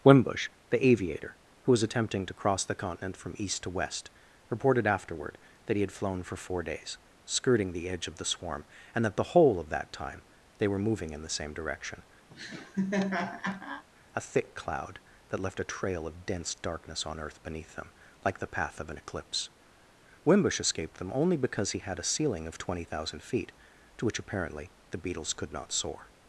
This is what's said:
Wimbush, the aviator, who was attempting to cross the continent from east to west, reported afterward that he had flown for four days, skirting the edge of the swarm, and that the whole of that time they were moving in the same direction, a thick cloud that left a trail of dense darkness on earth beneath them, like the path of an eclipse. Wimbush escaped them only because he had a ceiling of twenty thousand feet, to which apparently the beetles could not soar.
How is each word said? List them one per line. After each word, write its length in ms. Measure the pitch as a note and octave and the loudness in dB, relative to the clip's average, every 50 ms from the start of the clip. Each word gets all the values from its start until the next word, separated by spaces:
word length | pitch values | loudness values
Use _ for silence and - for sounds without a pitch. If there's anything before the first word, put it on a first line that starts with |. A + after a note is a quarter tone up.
| - | 12
Wimbush, 460 | C3+ C#3 C3+ G#2+ - - - - - - - - - | 12 12 12 10 6 -2 -4 -6 -8 -10 -16 -4 -2
the 120 | - A2+ C3+ | 0 6 8
aviator, 540 | B2+ B2 F#2+ F#2+ E2 C#2+ - - - - - - - - - | 8 8 8 4 -4 -4 -6 -8 -10 -14 -16 -20 -20 -20 -2
who 100 | - - | 4 4
was 120 | B2+ G#2+ A2 | 6 6 4
attempting 420 | G#2+ - B2 A2+ G#2 - G2+ F#2+ | 2 2 0 0 0 0 -2 -2
to 80 | F2 - | -4 -8
cross 320 | - - G#2 G2 F#2 - | 0 2 2 2 2 0
the 80 | - G2+ | -4 -4
continent 420 | - G#2+ F#2 E2+ - - F#2+ F#2 | -4 -4 -6 -6 -6 -8 -8 -8
from 200 | - - F#2 - | -8 -10 -10 -6
east 240 | - G#2 F#2 - - | -6 -4 -4 -4 -6
to 80 | - G2+ | -6 -6
west, 400 | F2 F#2 D#2 - - - - - - - - - - - - - | -2 -2 -2 -2 -4 -10 -10 -12 -20 -20 -20 -20 -20 -20 -8 -6
reported 380 | B2 G#2+ - C3+ B2+ A#2+ G#2+ | -6 2 2 4 4 4 4
afterward 500 | G#2 G2+ F#2+ - - E2+ D#2 D2+ - - - - - - - - | 2 2 2 -2 -8 -8 -8 -8 -10 -10 -12 -20 -20 -20 -14 -2
that 100 | - A2 | -2 2
he 40 | G#2 | 2
had 100 | G2+ F#2+ | 0 -2
flown 320 | - - G#2+ G2 F#2+ F2+ F2 | -2 -4 -2 -2 -2 -4 -4
for 120 | - G2 | -6 -8
four 280 | - - - F#2 F2 E2+ | -10 -6 -4 -4 -4 -4
days, 340 | D#2+ D2+ - - - - - - - - - - | -4 -8 -8 -10 -12 -14 -14 -16 -20 -20 -20 -10
skirting 480 | - - - - C3+ B2 G#2+ G2 F#2 | -4 -4 0 4 4 4 4 4 0
the 160 | E2+ F2+ E2 | -4 -6 -4
edge 200 | F2+ F#2 F2 - | -4 -4 -6 -6
of 80 | E2+ D#2+ | -8 -8
the 100 | - F2+ | -6 -4
swarm, 400 | - - - F2 E2+ D2 C#2+ - - - - - - - | -6 -4 -4 -4 -6 -6 -6 -8 -12 -20 -20 -20 -4 0
and 100 | A#2 A2+ | 0 0
that 100 | G#2+ - | 2 2
the 220 | - G#2+ - - | 0 -2 6 8
whole 220 | F3 E3 C3+ G#2 F2 | 8 8 8 6 4
of 100 | D#2 D2+ | -2 -4
that 240 | D#2+ C#2 - - - | -4 -4 -4 -6 -10
time 300 | - - C2+ - - - - - - - - - | -10 -10 -10 -10 -14 -18 -20 -20 -20 -20 -20 -4
they 100 | - A2 | 0 0
were 120 | G2+ G2 G2 | 0 2 0
moving 320 | G2+ A2 A2 F#2+ F2+ D#2 | 0 0 0 -2 -4 -8
in 100 | D2 D2 | -8 -10
the 80 | D#2+ E2 | -8 -6
same 240 | - - E2 D2 D2 | -6 -6 -6 -6 -8
direction, 480 | E2 D#2+ D2+ C2+ - - - - - - - - - - - - - - - - - - - - G3 F#3+ F#3+ G3+ F#3+ F#3+ F#3+ F#3+ F3 F#3 - - - - G3 F#3+ - - D3 C#3 C3+ - - - - - - - | -8 -6 -6 -8 -8 -10 -12 -12 -12 -18 -20 -20 -20 -20 -20 -18 -16 -14 -12 -12 -14 -14 -8 -4 -4 -2 0 0 0 0 0 0 -2 -4 -4 -6 -6 -6 -6 -6 -6 -10 -12 -12 -12 -14 -20 -20 -20 -20 -6 -6
a 60 | A2+ | -6
thick 340 | - - - - - - - | -6 0 0 0 0 0 -14
cloud 440 | - - - D#2+ C#2 D2+ - F#2 - - - - - - - | -10 -6 -6 -6 -4 -6 -10 -14 -18 -20 -20 -20 -20 -10 -8
that 100 | - F#2+ | -6 -4
left 220 | F#2+ F#2+ - - | -4 -4 -4 -6
a 100 | F#2 - | -6 -6
trail 360 | - - - G2 F#2 E2 D#2 | -6 -4 -2 -2 -2 -2 -4
of 180 | E2 E2 F2 F2 | -6 -8 -8 -6
dense 300 | - G2 F2 E2+ - - | -6 -6 -4 -4 -8 -8
darkness 500 | - - F#2 E2 E2 - E2+ E2 - - | -6 -6 -6 -6 -6 -8 -10 -8 -8 -6
on 140 | D#2 D#2 D#2+ | -6 -6 -8
earth 240 | D2+ D2+ - - | -8 -10 -10 -12
beneath 320 | - E2+ D#2 D#2+ D#2+ - - | -12 -10 -10 -10 -10 -12 -14
them, 160 | - - - - - - - - - - | -14 -14 -14 -20 -20 -20 -20 -20 -2 -2
like 140 | G2 F#2+ - | -2 -2 -2
the 80 | G2 | -10
path 340 | - - F#2+ E2 D#2 - - | -6 -2 -4 -4 -4 -4 -10
of 80 | D#2 D#2+ | -10 -10
an 80 | D#2 | -10
eclipse. 540 | - - - - D#2+ - - - - - - - - - - - - - - - - - - - - - | -12 -10 -10 -10 -10 -8 -6 -6 -6 -6 -8 -14 -20 -20 -20 -20 -20 -20 -20 -20 -20 -20 -20 -20 0 6
Wimbush 340 | D3 F3+ G#3 D#3 G#2 - - | 6 8 8 6 4 2 2
escaped 380 | F2 - - - D#2+ D#2+ - | -2 -2 -2 -2 -6 -6 -6
them 140 | - - F#2 | -8 -8 -4
only 240 | - C3 D#3 F#3 F3+ | 0 2 4 4 4
because 360 | D3 B2+ A#2+ - - G2+ - | 2 2 0 0 0 0 0
he 80 | - F#2+ | -2 -4
had 200 | - G2 F#2 F2 | -4 -4 -6 -4
a 100 | - - | -2 -2
ceiling 380 | - - D3+ D3 G#2 D#2+ D#2+ | 0 0 0 0 0 -2 -4
of 100 | E2 - | -8 -8
twenty 280 | - - - F2+ F2 E2 | -8 -6 -4 -4 -4 -4
thousand 360 | - F2 D#2 D#2 - - D2 | -6 -6 -6 -6 -6 -8 -10
feet, 300 | - - - A2 F2 - - - - - - - - - - | -8 -2 -2 -2 -2 -4 -12 -20 -20 -20 -20 -20 -20 -20 -8
to 80 | - C3 | -2 -2
which 140 | A2 - - | -2 -2 -2
apparently 520 | - - G#2+ G2 E2+ D2 D2+ D2+ D2 - - - - - | -6 -4 -2 -2 -2 -2 -6 -10 -12 -12 -16 -20 -14 -10
the 60 | - F#2+ | -10 -6
beetles 340 | F2+ F#2 D#2+ E2 D#2 - | -4 -4 -4 -4 -4 -6
could 180 | - - G2 E2+ | -4 -6 -6 -6
not 220 | - D2 - - | -6 -8 -8 -2
soar. 360 | - - - D#2+ - - - - - - - | -4 -2 -2 -2 -6 -8 -14 -20 -20 -20 -20